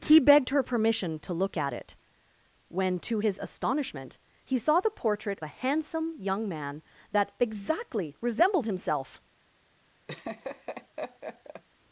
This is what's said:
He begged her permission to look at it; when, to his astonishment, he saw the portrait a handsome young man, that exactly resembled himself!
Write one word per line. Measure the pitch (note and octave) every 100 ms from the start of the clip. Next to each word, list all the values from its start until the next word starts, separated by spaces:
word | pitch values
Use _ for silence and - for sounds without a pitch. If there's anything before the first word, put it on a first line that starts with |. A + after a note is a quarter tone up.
He | - D#4
begged | B3+ D4 B3+
her | C#4
permission | - A#3 A3 A3 F3 D#3
to | -
look | E3+ G3
at | F3+ C#3+
it; | A#2+ - - _ _ _ _ _ _ _
when, | F3 F#3 F3+
to | - A3
his | G#3 F#3+
astonishment, | - - F#3 C#4+ C4+ C#3+ C3+ - _ _ -
he | C4
saw | - D#4+
the | A4
portrait | - A3 G#3 G#3+ G3
a | D3 -
handsome | B3+ D#4 D4+ D#4+ E4 D#4+
young | F#3+ G3 G#3+
man, | D#3+ C#3+ D3 _ - -
that | G#3 G3+ _
exactly | A#3 G#3+ G3 E4 A#4+ A3 D#3 -
resembled | A#3+ G#3+ F#4 G4 A3+
himself! | F#3 - D3+ - - _ _ _ _ _ _ _ _ - - A3+ A3 C4+ C#4 - B3 - - B3 - - - - - _ _ _